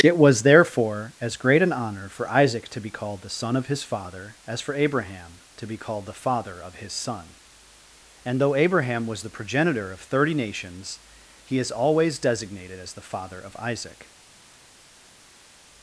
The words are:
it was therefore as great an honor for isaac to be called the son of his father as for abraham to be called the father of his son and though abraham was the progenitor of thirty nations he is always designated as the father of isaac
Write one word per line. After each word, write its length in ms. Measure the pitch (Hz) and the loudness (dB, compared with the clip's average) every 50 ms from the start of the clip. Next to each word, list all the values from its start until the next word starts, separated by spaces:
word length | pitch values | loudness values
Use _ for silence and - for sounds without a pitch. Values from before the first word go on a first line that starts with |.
| - | 8
it 140 | 160 175 | 8 8
was 240 | 170 147 143 131 110 | 10 8 8 8 6
therefore 720 | 110 139 143 165 170 - - 131 117 107 104 104 107 135 - - | 8 10 10 10 8 6 2 -2 0 0 -2 -6 -8 -10 -8 -6
as 160 | 120 117 - | -6 -6 -6
great 240 | - - 127 139 160 | 0 2 4 6 6
an 100 | 185 180 | 4 4
honor 380 | 147 123 117 110 104 95 98 98 | 2 -2 -4 -4 -6 -8 -12 -14
for 180 | - - 123 | -8 -8 -6
isaac 420 | - 110 135 143 131 113 113 - - | 2 6 6 6 6 4 -2 -8 -8
to 120 | - 123 | -10 -8
be 80 | 101 110 | -8 -8
called 320 | - - 110 104 104 95 | -8 -8 -8 -8 -8 -10
the 80 | - 98 | -10 -12
son 260 | - - 117 113 123 | -8 -6 -2 0 0
of 120 | 131 127 | -2 0
his 160 | - 143 143 - | -2 -6 -6 -4
father 540 | - 123 104 92 90 90 92 95 104 113 - - | -6 -6 -6 -6 -10 -12 -14 -14 -16 -18 -18 -10
as 120 | - 113 113 | -10 -8 -8
for 140 | - - 139 | -6 -6 -2
abraham 680 | 143 147 151 139 127 107 95 98 92 87 87 85 92 - - - | 0 0 2 2 -2 -4 -4 -12 -16 -16 -18 -20 -20 -20 -20 -16
to 100 | - 117 | -16 -12
be 100 | 107 110 | -10 -10
called 300 | 104 - - 110 104 98 | -10 -8 -8 -8 -8 -8
the 120 | - - - | -10 -16 -6
father 400 | - 131 127 117 104 104 90 87 | -4 -2 -2 -2 -4 -8 -14 -14
of 180 | 85 92 87 | -16 -16 -14
his 140 | - 110 95 | -14 -14 -10
son 440 | - - - 135 117 95 82 82 - - - - - - - - - - - - - - - - - - - | -10 -8 -8 -8 -10 -10 -12 -18 -20 -20 -20 -20 -20 -20 -20 -20 -20 -20 -20 -20 -20 -20 -20 -20 -20 -10 -6
and 160 | 123 127 131 | -4 0 2
though 140 | 139 143 139 | 2 2 4
abraham 500 | 135 160 180 190 170 135 123 120 117 117 | 4 2 4 2 2 0 0 -2 -2 -4
was 160 | 113 110 101 | -4 -6 -8
the 80 | - 107 | -10 -12
progenitor 640 | - - 120 98 110 135 160 175 143 110 101 92 | -12 -12 -10 -4 0 2 2 2 0 -2 -4 -8
of 100 | 95 90 | -12 -16
thirty 320 | - - 139 135 147 156 165 | -8 -2 2 2 2 2 2
nations 680 | 147 120 104 98 - - 90 87 92 92 - - - - - - - - - - - - | -2 -2 -4 -6 -10 -12 -12 -14 -14 -12 -14 -14 -14 -18 -20 -20 -20 -20 -20 -20 -20 -8
he 140 | - 131 131 | -4 -2 -2
is 120 | 120 - | -2 -2
always 460 | 117 110 123 151 156 160 165 165 143 | -2 0 2 4 4 4 2 2 0
designated 600 | - - 131 120 104 113 92 101 95 90 90 92 92 | 0 0 0 0 0 -4 -10 -12 -14 -12 -14 -14 -14
as 140 | 90 90 - | -14 -14 -16
the 120 | 104 - | -16 -12
father 340 | - - 98 92 92 92 92 | -10 -10 -10 -8 -10 -14 -14
of 160 | 92 98 - | -16 -16 -12
isaac 520 | - 113 120 117 101 - 80 80 - - - - - - - - - - - - - - - - - - - - - - - - - - - - - - - - - - - - - | -8 -6 -6 -6 -6 -8 -14 -16 -20 -20 -20 -20 -20 -20 -20 -20 -20 -20 -20 -20 -20 -20 -20 -20 -20 -20 -20 -20 -20 -20 -20 -20 -20 -20 -20 -20 -20 -20 -20 -20 -20 -20 -20 -20 -20